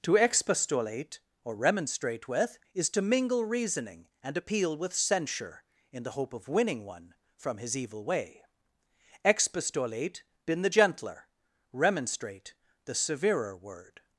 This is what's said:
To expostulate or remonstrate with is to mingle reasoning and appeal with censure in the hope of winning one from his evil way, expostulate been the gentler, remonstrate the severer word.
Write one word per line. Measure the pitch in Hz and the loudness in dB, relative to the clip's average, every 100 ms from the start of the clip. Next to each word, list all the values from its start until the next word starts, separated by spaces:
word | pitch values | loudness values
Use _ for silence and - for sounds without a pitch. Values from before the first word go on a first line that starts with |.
To | - | 4
expostulate | 208 233 - - 180 - 131 110 113 160 - _ _ | 6 6 4 2 0 2 0 0 -4 -10 -14 _ _
or | 120 | -10
remonstrate | 107 139 202 151 - 127 117 - | 2 2 2 -2 -2 -4 -4 -2
with | 127 233 - _ | 0 0 -4 _
is | 190 165 | -4 -2
to | 208 | 0
mingle | 196 254 254 247 | 2 2 2 0
reasoning | 220 240 226 151 110 85 85 _ | 0 -2 -2 -4 -6 -12 -20 _
and | 131 156 | -6 -6
appeal | - 208 175 151 | -2 2 2 0
with | 180 | -4
censure | - - 190 151 - 95 - _ _ _ | -2 2 0 0 -6 -8 -12 _ _ _
in | 127 | -10
the | 120 | -8
hope | 120 131 | -4 -6
of | 120 - | -6 -2
winning | 175 233 123 101 | 0 2 -2 -8
one | 87 85 _ _ _ | -14 -16 _ _ _
from | 139 104 | -6 -6
his | 117 131 | -6 -6
evil | 120 107 | -6 -8
way, | 107 175 90 - _ _ _ _ _ _ _ - 190 | -4 -4 -4 -14 _ _ _ _ _ _ _ 2 4
expostulate | 208 - 175 - 143 123 110 170 - _ _ - | 4 2 -2 -4 -2 -4 -4 -6 -8 _ _ -2
been | 165 | 0
the | 190 | 4
gentler, | 208 202 - 104 82 _ _ _ _ _ | 6 6 4 -10 -12 _ _ _ _ _
remonstrate | 127 175 180 117 - 110 98 - _ _ _ | 2 2 2 -4 -4 -8 -10 -18 _ _ _
the | - | -6
severer | - - 147 196 180 104 92 | -4 -2 0 2 2 -2 -8
word. | 98 90 90 - _ | -12 -14 -16 -20 _